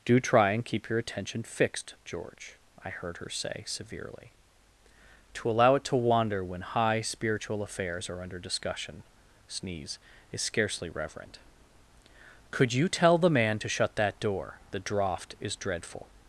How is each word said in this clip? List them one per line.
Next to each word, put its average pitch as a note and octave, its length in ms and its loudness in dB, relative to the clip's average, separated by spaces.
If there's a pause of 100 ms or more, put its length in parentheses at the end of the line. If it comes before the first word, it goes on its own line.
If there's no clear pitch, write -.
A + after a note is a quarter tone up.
"Do B2 160 6
try G#2+ 320 6
and A2+ 140 0
keep - 240 -6
your A2+ 80 0
attention A2+ 460 -6
fixed, - 500 -2 (100)
George," - 540 -12 (260)
I F#2+ 60 -8
heard F2 280 -8
her - 120 -12
say - 380 -6
severely. - 680 -10 (1000)
"To - 160 -2
allow A#2+ 240 8
it C#3+ 100 0
to - 100 0
wander A2+ 480 4
when F2+ 180 -6
high A2 400 2
spiritual G#2+ 600 -4
affairs F2+ 480 -6
are F2+ 120 -8
under F2+ 180 -10
discussion - 640 -6 (440)
(sneeze) - 520 -8 (320)
is - 100 -6
scarcely - 480 0
reverent. - 480 -10 (1120)
Could B2 240 2
you C#3+ 160 2
tell E3+ 300 6
the F3 100 6
man A2 300 4
to G#2+ 100 -6
shut - 300 0
that G#2 240 0
door? F#2+ 400 -4 (100)
The G2 80 -4
draught G2 640 -2
is G2+ 160 -6
dreadful. - 520 -6 (180)